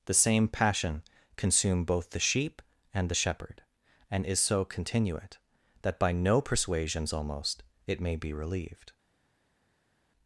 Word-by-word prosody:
The 95 - -2
same 110 +3 +7
passion 100 -8 0 0.3
consume 90 -1 +4
both 85 0 -1
the - - -7
sheep 140 +5 +1 0.3
and 90 -2 -1
the 85 - -2
shepherd, - - -2 0.5
and 95 -1 -2
is 95 -1 +2
so 100 -3 +4
continuate, 90 -1 -3 0.4
that - - -3
by 90 - +2
no 95 +8 +3
persuasions 80 - -1
almost 75 -2 -4 0.2
it - - -3
may 85 -2 -3
be 80 -1 -7
relieved. 85 +2 -8
90 Hz, 135 wpm, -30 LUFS, 80-100 Hz, 0.5 s, same